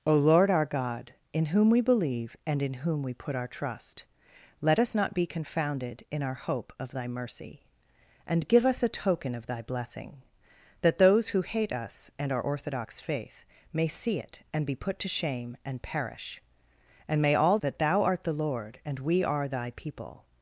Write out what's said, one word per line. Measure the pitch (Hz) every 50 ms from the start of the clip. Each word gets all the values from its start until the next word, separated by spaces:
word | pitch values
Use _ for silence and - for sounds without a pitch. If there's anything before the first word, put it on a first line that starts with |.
| _
"O | 156 156
Lord | 151 143 156 160 170 196 190
our | 190 160 151
God, | 139 - 135 127 123 120 120 120 - - _ _ _
in | - 160 165
whom | 147 165 208 214 220
we | 233 247
believe | 226 254 247 226 175 139 123 117 117 117 - - _
and | 160 147 143 139
in | 135 131
whom | 127 139 170 160 147 139
we | 127 123
put | _ - - 131
our | 127 123
trust, | 120 - - 151 127 113 117 - - - - - _ _ _ _ _ - - - _ _ _
let | - 156 156 -
us | 240 226 -
not | 214 196 - -
be | 180 175
confounded | - - 165 151 - - 170 151 147 143 131 127 123 120 - - _
in | - 151 143
our | 131 131
hope | - - - 151 123 - - - -
of | 135 123
Thy | - 135 123
mercy, | 123 120 123 123 120 - - 156 - - - _ _ _ _ _ _ _ _ _ _ _ _ _
and | - 165 170 156
give | - 233 240 233
us | 262 254 -
a | 247 226
token | - - - 196 175 - - 131 120
of | 120 113
Thy | - 123 117
blessing, | 110 - 127 123 117 - - 113 110 107 143 135 - _ _ _ _ _ - _ - _ _ _
that | - 170 165
those | - 190 190 196 226 220 -
who | - 190 180
hate | - - 226 220 -
us | - 123 117 98 - - - - _
and | - 151 135
our | 135 123
Orthodox | - - 143 143 - 147 139 123 110 - - -
faith | - - 151 120 107 - - - - _ _ - _ -
may | - 156 165 156
see | - - - 240 175 139
it | - - - - _ _
and | - 156 151
be | 135 135
put | - - 196 190 _
to | - 185
shame | - - - 151 131 123 120 120 120 _ _
and | 139 135 120
perish, | - - - 156 127 110 120 - - - - - _ _ _ _ _ _ _ _ _ _ _ _ - -
and | 151 151
may | 151 147 147
all | 92 143 175 202 220
that | - 143 - -
Thou | 156 151 170 202
art | - 185 185 180 -
the | 170 151
Lord | 147 151 156 135 117 107 107 - - _
and | 151 139 131
we | 131 156 170 185 185
are | - 147 147 143 135
Thy | 135 123 120 123 -
people. | - - 156 - - 104 62 64 - _ _ _ _